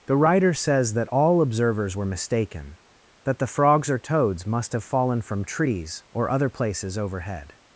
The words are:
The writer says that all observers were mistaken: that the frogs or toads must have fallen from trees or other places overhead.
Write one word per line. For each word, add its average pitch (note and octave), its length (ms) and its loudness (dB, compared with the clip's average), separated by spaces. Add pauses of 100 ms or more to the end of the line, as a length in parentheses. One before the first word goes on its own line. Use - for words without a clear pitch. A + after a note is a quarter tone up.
The C#3 100 2
writer F3 360 4
says C3+ 400 0
that A2+ 140 0
all D#3+ 340 4
observers A2 560 0
were G2+ 100 -4
mistaken: F2+ 720 -4 (480)
that C3 140 -2
the C3 80 0
frogs D3 440 2
or B2+ 80 0
toads G#2 480 0
must A2+ 260 -2
have A2+ 120 -4
fallen B2+ 360 0
from G2+ 240 -4
trees G2 680 -4
or A#2 160 -2
other C3+ 200 0
places G2+ 480 -4
overhead. F#2 600 -6 (180)